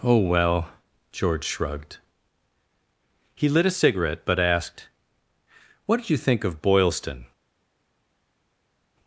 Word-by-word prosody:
"Oh, 120 -1 +5
well," 85 -3 +1 0.4
George 80 -4 -2
shrugged. 75 +1 -6 1.4
He 150 - 0
lit 165 +5 +3
a 190 - +3
cigarette, 90 - 0
but 90 - +1
asked: 85 -1 -1 1.0
"What 230 +3 +2
did 235 - -11
you 155 - +3
think 120 -3 0
of 85 -6 -5
Boylston?" 90 -10 +1
90 Hz, 105 wpm, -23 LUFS, 85-125 Hz, 1.4 s, Oh